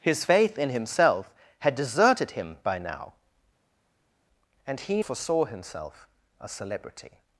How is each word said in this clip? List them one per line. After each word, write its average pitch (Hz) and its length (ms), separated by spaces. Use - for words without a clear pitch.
His 156 240
faith 208 340
in 143 120
himself 117 600
had 139 160
deserted 143 560
him 82 320
by 95 160
now, 85 360
and 135 120
he 202 220
foresaw 160 460
himself 87 640
a 107 60
celebrity. - 640